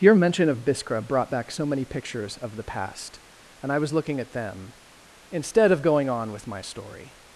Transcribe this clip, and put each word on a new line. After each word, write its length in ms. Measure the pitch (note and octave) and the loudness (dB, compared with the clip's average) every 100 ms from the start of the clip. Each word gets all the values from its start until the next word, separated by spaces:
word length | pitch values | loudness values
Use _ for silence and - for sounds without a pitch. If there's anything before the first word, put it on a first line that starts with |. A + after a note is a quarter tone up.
"Your 140 | F#3+ | 10
mention 340 | G#3+ F3 F3 D#3+ | 8 6 4 2
of 160 | A#2+ | 2
Biskra 420 | A#2 C3 - A2+ A#2 | 0 -2 -2 -4 0
brought 240 | C3+ A#2 | 0 0
back 220 | B2+ A2+ | -4 -6
so 140 | - | -6
many 180 | D3 C#3 | -2 -2
pictures 540 | B2+ C#3 - A#2+ G2+ - | -4 -8 -8 -8 -8 -10
of 180 | A#2+ | -10
the 80 | G#2 | -10
past, 560 | - A2 F#2+ - - - - - - - | -10 -8 -8 -10 -16 -18 -20 -20 -20 -12
and 80 | C3+ | -4
I 100 | C#3+ | -2
was 120 | D3 | 0
looking 300 | D#3 D3+ C#3 | -2 -2 -6
at 100 | A2+ | -6
them 420 | B2+ G#2+ F#2+ F#2+ - - - - - - | -8 -8 -10 -16 -18 -20 -20 -20 -20 -8
instead 440 | F3 C#3 - G#3 | -8 0 4 4
of 80 | E3 | 4
going 280 | D#3+ D3 C3+ | 4 2 2
on 220 | A#2 A2 | -2 -4
with 160 | G#2 - | -8 -10
my 160 | G2+ | -10
story." 560 | - - G2+ - - - - | -10 -14 -14 -16 -18 -20 -20